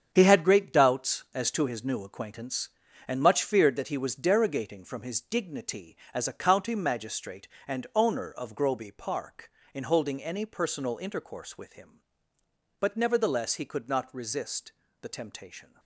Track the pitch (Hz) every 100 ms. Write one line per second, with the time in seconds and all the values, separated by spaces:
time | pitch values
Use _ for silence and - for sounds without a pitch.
0 | _ - 185 202 160 202 175 147 135 131
1 | - - - 135 120 - 139 117 127 120
2 | 98 - 107 104 123 - - _ _ -
3 | - 131 156 185 - 208 151 127 127 139
4 | 131 123 160 214 220 143 107 101 90 120
5 | 123 117 _ 240 185 139 - 107 82 _
6 | - 127 131 - 185 196 214 220 160 120
7 | 107 - - 95 - - - 131 123 214
8 | 226 143 87 - 120 107 143 120 104 -
9 | - 160 82 - - _ _ 139 131 165
10 | 139 135 143 190 214 - 170 - 131 117
11 | 190 202 - 90 - - 98 - 95 _
12 | _ _ _ _ _ _ _ _ 202 220
13 | 233 233 196 127 113 - 139 143 113 131
14 | - 131 113 135 113 - - _ _ _
15 | - - 110 - 92 - - _